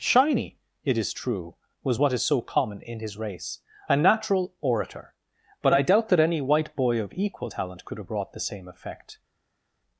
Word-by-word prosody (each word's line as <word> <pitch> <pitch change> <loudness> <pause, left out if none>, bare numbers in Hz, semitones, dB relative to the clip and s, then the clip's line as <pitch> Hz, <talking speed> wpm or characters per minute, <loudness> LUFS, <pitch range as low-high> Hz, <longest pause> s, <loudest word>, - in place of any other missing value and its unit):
"Shiny," 260 0 +4 0.3
it 130 -6 +1
is 110 - 0
true, 95 -9 -5 0.3
was 125 -2 0
what 140 -2 +3
is 125 - +1
so 145 -4 +3
common 105 -3 -1
in 115 -1 -8
his 110 -2 -7
race, 105 -4 -6 0.3
a - - +5
natural 190 +1 +3
orator; 120 -6 -2 0.5
but - - +5
I 140 - +6
doubt 210 +9 +4
that 180 -4 +5
any 160 0 +4
white 150 +3 +1
boy 120 -4 +1
of 100 - -8
equal 190 - -3
talent 90 -4 -6
could - - -9
have - - -8
brought - - -4
the - - -11
same 95 -3 -5
effect. 90 - -12
130 Hz, 185 wpm, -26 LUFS, 110-170 Hz, 0.5 s, I